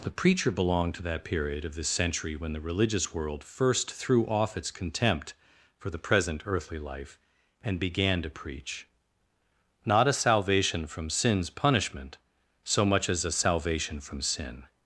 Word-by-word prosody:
The - - -5
preacher 180 0 +3
belonged 90 -2 0
to 95 - -11
that 80 -2 -4
period 75 -6 -3
of 80 -3 -8
this 80 -2 -4
century 80 -2 0
when 80 0 -7
the 75 - -6
religious 95 +3 0
world 75 -4 -5
first 125 -1 +1
threw 120 -3 +2
off 110 0 0
its - - -4
contempt 90 - -1 0.4
for - - -8
the - - -8
present 85 -6 +2
earthly 85 -5 -4
life 70 -2 -11 0.4
and 95 -2 -3
began 95 -1 +1
to 80 - -6
preach, - - -10 1.0
not - - +6
a 140 - +5
salvation 100 - +3
from 80 0 -8
sin's 90 -2 +2
punishment 105 - 0 0.5
so 110 - +3
much 100 -1 +3
as 90 -1 +1
a 85 - -2
salvation 80 -2 0
from 70 0 -11
sin. 60 +1 -3
85 Hz, 160 wpm, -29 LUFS, 80-100 Hz, 1.0 s, not